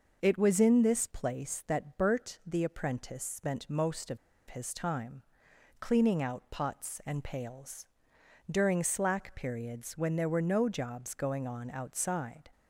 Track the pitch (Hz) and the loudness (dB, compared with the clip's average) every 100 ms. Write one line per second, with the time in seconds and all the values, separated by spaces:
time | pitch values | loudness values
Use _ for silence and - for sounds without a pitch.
0 | _ _ 190 185 202 185 226 240 226 233 | _ _ 2 4 4 8 8 8 6 2
1 | - - 131 127 143 - - 151 147 - | -2 -2 -4 -4 -6 -8 -2 -2 -2 0
2 | 190 240 - - 170 170 165 - 147 123 | 2 2 -2 -14 -4 0 0 -2 -2 -2
3 | - 131 - - 147 135 - 147 160 160 | -6 -8 -8 -6 -4 -4 -2 0 0 -2
4 | - 123 _ _ - 123 123 - 175 143 | -8 -10 _ _ -14 -10 -8 -4 -2 -2
5 | 117 135 _ _ _ - _ _ - 233 | -4 -12 _ _ _ -20 _ _ 2 4
6 | 226 175 131 123 _ - 143 - - - | 6 4 0 -4 _ -4 -4 -4 -12 -10
7 | - 147 - 135 120 131 139 - - _ | -6 -6 -4 -6 -6 -10 -14 -16 -16 _
8 | _ _ - - - 190 196 180 170 - | _ _ -20 -18 -2 2 4 4 0 2
9 | 190 190 - - 131 117 117 120 - - | 2 0 -4 -8 -6 -4 -6 -8 -10 -2
10 | 160 165 165 165 170 202 240 190 120 123 | 0 2 2 2 2 4 2 0 -4 -6
11 | 127 - 139 135 127 120 120 131 127 - | -10 -4 -2 -2 -4 -6 -8 -8 -6 -4
12 | - 180 120 139 - _ | -2 -2 -4 -10 -20 _